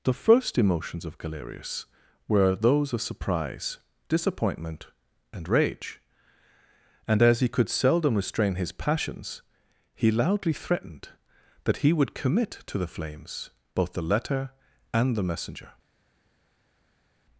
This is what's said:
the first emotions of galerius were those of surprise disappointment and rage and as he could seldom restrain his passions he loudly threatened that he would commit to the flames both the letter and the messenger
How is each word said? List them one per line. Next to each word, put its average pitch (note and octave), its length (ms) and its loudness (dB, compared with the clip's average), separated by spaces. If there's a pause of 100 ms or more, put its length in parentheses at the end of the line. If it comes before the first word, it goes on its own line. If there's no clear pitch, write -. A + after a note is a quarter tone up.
the B2+ 100 2
first - 440 4
emotions F2+ 480 0
of D#2+ 140 -10
galerius B1+ 680 -8 (420)
were F#2+ 280 6
those C3 360 2
of A#2 120 -2
surprise - 760 -4 (320)
disappointment F#2 800 -2 (440)
and E2+ 160 -10
rage B2 540 -2 (1040)
and G#2+ 140 2
as A#2+ 180 6
he B2 80 2
could A#2 220 0
seldom D3 460 2
restrain G2+ 400 0
his F2+ 160 -4
passions - 720 -6 (500)
he - 160 2
loudly D3+ 440 0
threatened - 560 -6 (560)
that - 200 0
he D#3+ 80 6
would D3+ 220 0
commit F3+ 500 -2
to - 140 -4
the F#2 80 -2
flames D#2 640 -10 (240)
both F2+ 180 0
the F2+ 80 -4
letter B2 480 -2 (440)
and A#2 240 2
the G2+ 60 0
messenger E2+ 500 -6 (1700)